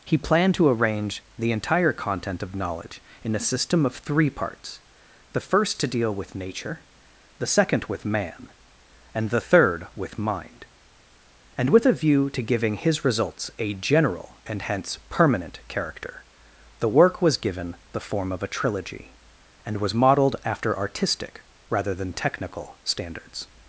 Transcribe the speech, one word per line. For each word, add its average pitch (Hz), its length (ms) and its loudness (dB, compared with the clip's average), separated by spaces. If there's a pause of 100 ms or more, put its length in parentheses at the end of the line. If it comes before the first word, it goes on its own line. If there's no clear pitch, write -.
He 160 120 2
planned 175 380 2
to 156 140 6
arrange 110 540 0 (140)
the 117 140 0
entire 160 420 2
content 95 480 -4
of 95 140 -8
knowledge 87 460 -6 (200)
in 110 140 -2
a - 140 -2
system 151 360 2
of 123 100 -2
three 151 340 0
parts, - 500 -8 (540)
the 131 60 -2
first - 400 0
to 147 80 0
deal 117 260 0
with 98 220 -8
Nature, 95 480 -10 (560)
the 127 60 -2
second 160 400 2
with - 180 -6
Man, 104 460 -4 (640)
and 110 160 -2
the 113 120 2
third 90 560 4
with 95 220 -8
Mind; 104 480 -6 (920)
and 127 120 0
with 226 160 6
a 262 60 6
view 143 380 2
to 131 120 -4
giving 110 340 0
his 160 280 -2
results 107 540 -2
a 107 160 -4
"general, 101 720 0
and 104 160 -6
hence - 380 -6 (100)
permanent, 98 580 2
character, - 560 -8 (560)
the 117 80 0
work 165 340 6
was 165 140 4
given 87 400 -6 (160)
the 113 80 -4
form 95 320 -4
of 92 100 -4
a 101 60 -4
trilogy," - 680 -4 (480)
and 104 160 -4
was 98 120 -2
"modeled 135 520 4
after 110 320 -2
artistic - 680 -4 (240)
rather 98 260 -2
than 92 200 -6
technical - 720 -8
standards." - 640 -8 (200)